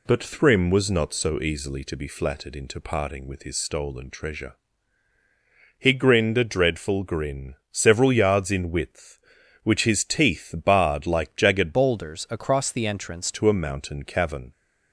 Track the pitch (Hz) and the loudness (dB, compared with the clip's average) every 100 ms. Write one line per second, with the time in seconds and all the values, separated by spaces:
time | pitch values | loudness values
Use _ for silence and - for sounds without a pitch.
0 | - 120 - - 156 104 87 98 101 90 | 0 -2 -2 2 4 4 4 2 2 -2
1 | 73 - 80 76 76 73 69 69 69 69 | -2 -2 -4 -2 -4 -6 -8 -10 -10 -10
2 | 71 - 80 71 69 71 67 - - 78 | -10 -4 -4 -4 -10 -12 -12 -14 -8 -6
3 | 73 69 67 67 - 64 - 78 73 64 | -6 -8 -12 -14 -10 -8 -6 -4 -6 -8
4 | 65 - 80 73 67 _ _ _ _ _ | -14 -10 -10 -10 -14 _ _ _ _ _
5 | _ _ _ _ _ _ _ _ 135 131 | _ _ _ _ _ _ _ _ 2 4
6 | 131 117 110 113 113 92 85 82 - 98 | 6 6 4 0 0 2 2 2 -4 -4
7 | 92 82 76 69 67 - _ - 113 107 | -2 -4 -4 -8 -12 -18 _ 2 4 6
8 | 131 120 95 101 92 95 87 82 - _ | 6 4 4 2 0 -2 0 -4 -4 _
9 | - - _ _ _ _ - 107 117 104 | -20 -20 _ _ _ _ 0 2 2 0
10 | - - 143 78 - 85 98 98 80 73 | -2 2 2 2 -10 -4 2 4 4 0
11 | 85 82 78 - 104 98 85 127 135 110 | -2 -2 -2 2 2 4 0 2 2 0
12 | 80 80 - 117 - 135 - - 110 101 | -8 -12 -12 -8 -2 -2 -2 -4 -4 -4
13 | - 85 - - 107 104 76 69 - 71 | -8 -8 -8 2 2 2 -2 -6 -8 -12
14 | 67 - 85 71 64 _ _ _ _ | -4 -2 -2 -4 -12 _ _ _ _